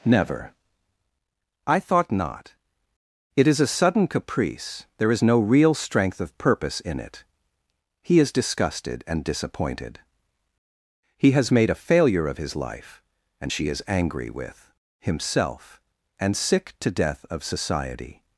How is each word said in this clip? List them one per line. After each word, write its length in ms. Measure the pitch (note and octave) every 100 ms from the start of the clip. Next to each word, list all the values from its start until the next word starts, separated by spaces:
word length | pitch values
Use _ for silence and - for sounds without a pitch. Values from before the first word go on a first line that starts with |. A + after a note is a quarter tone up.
"Never." 500 | A#2 A#2 D2 C2 - _ _ _ _ _ _ _ _ _ _ _ -
"I 120 | E3+
thought 320 | - F3 F3
not. 420 | G2 D#2+ - - _ _ _ _ _ _ _ _
It 120 | - C#3
is 120 | C#3+
a 80 | C#3
sudden 400 | - F3+ G#3 F3+
caprice; 800 | - - - F2 A#1 - - - _
there 140 | A2
is 100 | A#2
no 160 | A#2 A#2+
real 340 | G#2 C#3 D#3
strength 460 | D3+ - A2+ F#2+ -
of 180 | E2+ _
purpose 420 | - A2+ C#2+ -
in 200 | - C#2
it. 240 | G#1+ - _ _ _ _ _ _ _ _
He 180 | - F3
is 120 | C#3+
disgusted 720 | - - - E2+ - - B1
and 180 | - E2
disappointed. 760 | D#2 D2 - - D2+ C2+ A1+ - _ _ _ _ _ _ _ _ _ _ _ _
He 140 | C3+
has 200 | C#3 A#2
made 180 | A#2+ A2
a 60 |
failure 520 | - - E3+ D3 F2+ D2+
of 100 | C2
his 180 | D2+
life, 460 | - B1+ A1 - - _ _ _ _
and 140 | -
she 160 | - D2+
is 140 | C#2+ -
angry 420 | F#2+ E2+ D2 A#1
with, 440 | A#1 B1 - _ _ _ _
himself, 840 | - A#2 - C#3 E2 A#1+ - - _ _ _ _
and 160 | G2
sick 380 | G2+ - F#3+ - _
to 120 | A#2+
death 340 | F#2 D#2+ D2 -
of 140 | D#2+
Society. 800 | - F2 - D#2 C2+ A#1+ A#1+ - _